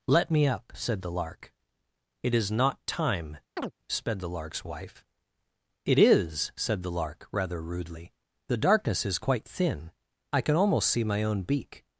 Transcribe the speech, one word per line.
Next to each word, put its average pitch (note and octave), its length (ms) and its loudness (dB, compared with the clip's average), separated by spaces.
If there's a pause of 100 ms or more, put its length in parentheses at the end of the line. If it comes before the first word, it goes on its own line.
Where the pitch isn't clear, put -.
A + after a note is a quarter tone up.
"Let D#3+ 240 4
me D3+ 160 4
up," A#2+ 280 -2
said G#2+ 280 -4
the F2 80 -4
lark. E2 420 -6 (680)
"It B2 100 2
is G#2+ 180 0
not B2 360 0
time," E2+ 500 -2 (500)
sped - 320 -4
the F2 80 -6
lark's D#2+ 360 -6
wife. - 420 -10 (800)
"It C3 120 4
is," A#2+ 580 4
said G2+ 260 -2
the F2+ 100 -2
lark, D#2 400 -4
rather F2+ 300 -2
rudely. E2 500 -6 (360)
"The A#2+ 100 0
darkness D3+ 480 2
is F#2+ 120 -2
quite - 280 -2
thin. E2 460 -2 (400)
I C3+ 100 2
can D3+ 140 2
almost F3 340 2
see A#2 140 0
my G#2+ 200 0
own G#2 200 0
beak." - 420 -4 (140)